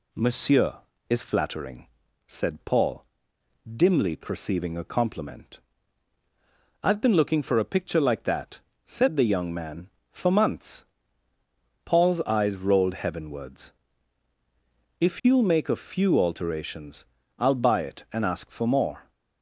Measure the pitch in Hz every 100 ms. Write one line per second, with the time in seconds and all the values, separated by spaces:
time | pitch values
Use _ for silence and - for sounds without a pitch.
0 | _ - 120 - - 139 85 - _ _
1 | _ 120 - 101 78 80 69 62 - _
2 | _ _ _ - 87 76 - 123 82 62
3 | _ _ _ _ _ _ 113 113 185 170
4 | 95 80 - 95 - 92 85 82 85 -
5 | 117 - 73 62 - - _ _ _ _
6 | _ _ _ _ _ _ _ _ 160 208
7 | 247 185 147 156 - 117 104 190 - 165
8 | 139 110 - 80 - - _ _ - -
9 | 247 151 117 92 87 85 80 78 90 _
10 | _ - 180 190 196 85 - - _ _
11 | _ _ _ _ _ _ _ _ - 170
12 | 180 170 - 110 104 95 95 98 92 90
13 | 92 80 76 71 65 67 - _ _ _
14 | _ _ _ _ _ _ _ _ _ _
15 | 180 - 247 262 208 165 - 117 - -
16 | 196 135 87 82 85 80 76 80 73 -
17 | - _ _ _ 127 135 123 110 71 -
18 | - 113 104 90 - - 117 135 90 71
19 | _ _ _ _